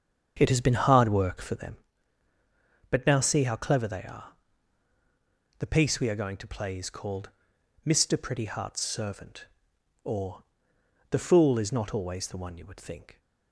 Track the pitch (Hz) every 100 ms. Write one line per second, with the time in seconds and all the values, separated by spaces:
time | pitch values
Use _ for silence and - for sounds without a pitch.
0 | _ _ _ - 139 127 127 123 - 131
1 | 113 104 90 - - 107 85 - _ _
2 | _ _ _ _ _ _ _ _ _ 131
3 | 151 139 - 151 123 113 - 139 110 95
4 | - - - _ _ _ _ _ _ _
5 | _ _ _ _ _ _ - 160 147 -
6 | 120 104 98 98 - - 101 92 90 -
7 | 104 95 - _ _ _ _ _ 151 156
8 | - 160 - 123 107 - 101 - - -
9 | 104 98 - - - _ _ _ _ _
10 | - 107 95 - _ _ _ _ _ _
11 | _ 135 - 180 151 117 104 127 107 110
12 | 90 92 - 92 90 85 90 92 - 85
13 | - - _ _ _